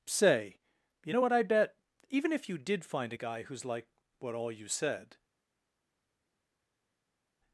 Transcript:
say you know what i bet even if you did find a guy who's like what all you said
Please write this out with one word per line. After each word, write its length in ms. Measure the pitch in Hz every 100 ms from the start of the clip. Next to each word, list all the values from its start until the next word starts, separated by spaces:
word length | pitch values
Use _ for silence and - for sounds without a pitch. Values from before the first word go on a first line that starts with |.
| -
say 500 | - 196 127 104 - _ _ _ _
you 80 | -
know 100 | 240
what 140 | 247
i 100 | 240
bet 360 | 196 220 202 _ _ _ _
even 240 | 269 320
if 160 | 302 -
you 80 | 175
did 260 | 127 202
find 300 | - 147 120
a 40 |
guy 280 | 117 117 113
who's 200 | 110 127
like 240 | 127 117 - _ _ _
what 140 | 127
all 160 | 117 117
you 160 | 110 101
said 500 | - 151 101 110 - _ _ _ _ _ _ _ _ _ _ _ _ _ _ _ _ _ _ _ _ _ _ _